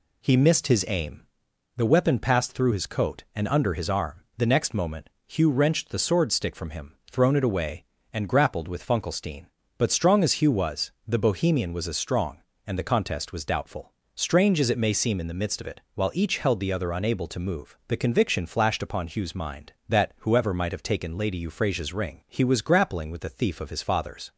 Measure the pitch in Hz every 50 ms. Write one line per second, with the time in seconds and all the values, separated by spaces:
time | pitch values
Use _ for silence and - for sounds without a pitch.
0 | _ _ _ _ _ - 127 127 139 156 170 - - - 123 101 95 - 104 87
1 | 78 73 71 - - _ _ _ _ _ _ _ _ _ _ - 117 107 143 175
2 | 175 170 139 110 - 120 127 123 120 - - - 127 123 113 92 - - - -
3 | 113 78 73 - - _ _ 110 104 - 139 151 131 101 85 92 82 90 95 98
4 | 85 76 - - _ _ _ - 120 117 127 151 - - - 104 87 80 78 78
5 | - _ _ _ _ _ - - 160 156 131 127 143 156 156 - - _ - -
6 | - - 170 175 160 117 - - - 87 - - 92 82 78 80 73 73 _ _
7 | _ - - 127 127 131 143 143 131 120 98 90 80 73 76 85 _ _ _ _
8 | _ _ - 110 104 90 120 139 147 - - 87 80 87 90 87 - - 120 110
9 | - 87 76 - - 82 73 71 82 _ _ _ _ _ _ _ 120 110 - -
10 | - 175 202 208 185 135 - - 151 151 123 95 87 78 73 - - - _ _
11 | _ 110 110 110 101 110 95 - - 170 165 135 98 85 85 87 85 90 78 -
12 | - - 131 113 90 73 65 - _ _ _ _ _ - 101 92 90 - 127 113
13 | 101 - 85 76 - - - 82 73 - 90 78 - - - 76 - _ _ _
14 | _ _ _ - - - - 175 196 208 190 151 139 113 120 120 110 107 104 -
15 | - 117 104 90 82 82 85 92 104 104 - - 87 82 - - _ _ _ 101
16 | 95 90 - 170 208 - - - - 143 120 95 98 95 92 90 90 87 85 90
17 | 98 113 117 87 87 78 - 90 87 95 87 73 67 - - _ _ - 120 -
18 | - 123 117 190 226 - - - 143 - - 113 107 110 107 - 104 - - 95
19 | 87 82 - 110 95 80 - 92 82 73 71 71 76 - _ _ _ - 110 104
20 | 98 - _ _ - 110 110 123 104 107 90 90 90 85 90 87 - - 110 -
21 | - 82 - 104 107 107 92 87 82 80 - - 113 104 92 87 78 73 - 101
22 | 101 76 71 - _ _ - - 131 123 131 113 - - 170 185 202 - - 85
23 | 78 78 85 82 - - - - 127 95 82 - 78 76 82 - - - 95 82
24 | 78 - - - - - _